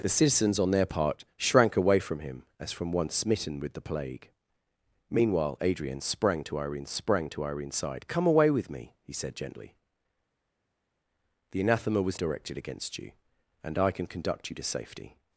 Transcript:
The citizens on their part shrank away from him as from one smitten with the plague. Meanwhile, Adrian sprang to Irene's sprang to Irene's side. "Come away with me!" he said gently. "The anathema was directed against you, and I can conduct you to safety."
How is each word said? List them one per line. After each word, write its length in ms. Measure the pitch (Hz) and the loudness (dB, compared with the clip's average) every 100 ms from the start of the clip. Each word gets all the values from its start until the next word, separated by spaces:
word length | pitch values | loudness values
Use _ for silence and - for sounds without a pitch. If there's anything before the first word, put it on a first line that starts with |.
The 80 | - | 0
citizens 500 | - 151 - 107 101 | 2 4 4 2 2
on 120 | 92 | 2
their 160 | 98 92 | 4 2
part 380 | 82 76 - - _ | 2 0 -2 -12 _
shrank 400 | - 131 113 - | 4 6 6 4
away 220 | 92 98 | 4 4
from 220 | - 76 | 2 -6
him 240 | 73 64 - _ | -6 -10 -16 _
as 120 | 73 | -12
from 200 | - 85 | -6 -2
one 180 | 87 78 | 0 0
smitten 500 | - 107 107 - 71 | -2 0 0 -2 -6
with 140 | 71 | -6
the 140 | - - | -8 -6
plague. 440 | 76 69 64 - _ _ _ _ _ _ _ _ | -4 -4 -10 -16 _ _ _ _ _ _ _ _
Meanwhile, 480 | 113 117 90 73 67 | 2 4 4 0 0
Adrian 400 | 90 85 69 67 | 0 0 -4 -6
sprang 420 | - - 107 80 | -6 0 2 0
to 120 | 71 73 | -4 -4
Irene's 320 | 71 73 69 | -4 -6 -8
sprang 420 | - - 98 76 | -6 0 0 0
to 120 | - | -6
Irene's 320 | 73 73 71 | -6 -6 -6
side. 320 | - 76 65 - | -6 -6 -8 -4
"Come 180 | 170 | 0
away 260 | 175 156 151 | 4 6 6
with 200 | 139 82 | 4 -2
me!" 240 | 69 58 _ | -10 -12 _
he 100 | - | -12
said 220 | 71 69 | -8 -8
gently. 400 | - 67 62 52 _ _ _ _ _ _ _ _ _ _ _ _ _ _ _ _ _ _ | -8 -10 -10 -16 _ _ _ _ _ _ _ _ _ _ _ _ _ _ _ _ _ _
"The 80 | 95 | 0
anathema 420 | 101 117 - 107 | 2 2 2 2
was 160 | 95 - | 0 -2
directed 400 | 85 73 - 64 | -2 -4 -6 -10
against 400 | - 57 - - | -8 -10 -10 -10
you, 140 | 50 _ _ _ _ _ | -14 _ _ _ _ _
and 160 | 76 78 | -4 2
I 140 | 95 | 2
can 160 | 95 87 | 2 -6
conduct 420 | 90 90 85 - | -4 -4 -4 -6
you 60 | - | -8
to 80 | |
safety." 540 | 73 64 55 - - - _ | -6 -6 -8 -14 -16 -18 _